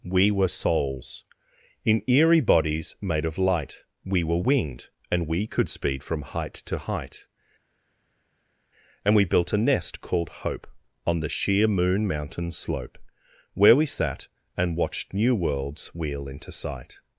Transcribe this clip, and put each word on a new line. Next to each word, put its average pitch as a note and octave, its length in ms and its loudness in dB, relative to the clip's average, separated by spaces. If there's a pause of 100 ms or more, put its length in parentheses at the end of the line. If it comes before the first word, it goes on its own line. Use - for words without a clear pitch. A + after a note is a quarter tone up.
We F#2 280 4
were F#2+ 160 2
souls, C#2+ 760 -2 (600)
in A2 220 4
eerie D#3+ 340 4
bodies D#2 600 2
made E2 220 0
of D#2+ 140 -2
light; F#2 460 0 (200)
We F#2+ 200 0
were E2+ 180 2
winged, F#2 480 0 (240)
and F2 160 0
we F2 180 0
could G#2 220 -2
speed C2+ 340 -4
from D#2 200 -4
height D#2 320 -6
to - 240 -6
height; D2+ 480 -8 (1800)
And G#2+ 100 4
we G#2 80 6
built F2+ 300 2
a G#2+ 40 2
nest A#2 440 0
called - 420 -4
Hope, C#2+ 240 -4 (400)
on E2+ 140 0
the D2+ 80 -4
sheer G2+ 400 0
Moon F#2+ 400 2
Mountain D#2 420 -4
Slope, - 480 -6 (540)
Where G#2+ 240 6
we D3+ 100 2
sat, - 400 -2 (300)
and F2 200 0
watched - 360 -4
new A2+ 240 2
worlds C#2+ 580 -4
wheel C#2+ 320 -4
into C#2 240 -10
sight. - 480 -6 (200)